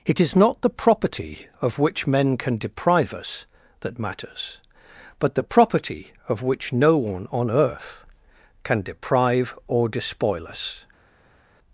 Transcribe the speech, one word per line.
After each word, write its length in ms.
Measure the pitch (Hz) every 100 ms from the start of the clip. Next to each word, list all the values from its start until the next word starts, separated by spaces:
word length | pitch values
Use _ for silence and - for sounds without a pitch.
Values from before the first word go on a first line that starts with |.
It 160 | - 151
is 160 | 160
not 260 | 185 220 -
the 80 | 247
property 760 | - - 214 - - 78 78 - _
of 160 | 127 127
which 300 | 151 - -
men 280 | 135 139
can 220 | 127 - 113
deprive 560 | 110 - - 175 117
us 320 | 90 - - - _ _ _
that 180 | 95 117
matters, 600 | 104 98 - - - - _ _ - - - -
but 160 | 143
the 80 | -
property 720 | - - 226 175 - 78 - - -
of 160 | 101
which 300 | 127 135 -
no 240 | 123 147 160
one 320 | 110 92 110
on 200 | 123 120
earth 560 | 123 131 - - - - - _ _ _ _
can 160 | - 117
deprive 760 | 92 80 - 131 123 123 123 - -
or 220 | 120 117
despoil 580 | 110 - - 117 87
us. 400 | 80 - - - - _ _ _ _ _ _ _ _